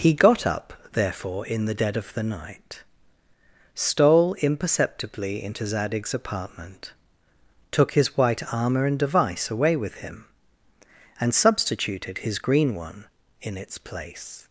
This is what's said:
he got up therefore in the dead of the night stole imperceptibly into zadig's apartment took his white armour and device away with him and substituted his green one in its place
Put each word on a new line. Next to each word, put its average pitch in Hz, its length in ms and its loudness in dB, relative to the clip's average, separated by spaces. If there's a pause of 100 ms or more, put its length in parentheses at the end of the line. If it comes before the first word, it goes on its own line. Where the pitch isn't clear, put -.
he 165 120 6
got 208 340 6
up - 260 -4 (200)
therefore 95 520 -2
in 110 200 -2
the 107 100 -4
dead 104 240 -2
of - 160 -6
the 110 100 -4
night 101 600 -10 (920)
stole 165 600 6
imperceptibly 127 1080 -2
into 107 240 -6
zadig's 104 480 -2
apartment 95 800 -8 (800)
took - 220 2
his 143 220 2
white 120 280 2 (100)
armour 127 320 0
and 143 140 0
device 143 500 0
away 143 260 2
with 113 200 -4
him - 320 -14 (920)
and 120 140 2
substituted - 840 0
his 104 180 -4
green 135 380 2
one 87 300 -12 (360)
in 101 160 -8
its - 220 -10
place - 720 -14